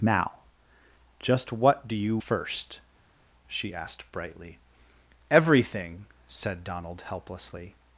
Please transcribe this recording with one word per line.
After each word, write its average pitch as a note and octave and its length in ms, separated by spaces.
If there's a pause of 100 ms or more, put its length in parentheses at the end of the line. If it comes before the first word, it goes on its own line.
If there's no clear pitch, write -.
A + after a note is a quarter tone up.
"Now, G#2 300 (880)
just - 340
what B2 340
do A2+ 80
you G#2+ 220
first?" - 600 (680)
she - 280
asked - 360
brightly. E2+ 480 (680)
"Everything," A2+ 800 (200)
said F#2 360
Donald F2 440
helplessly. F#2 680 (220)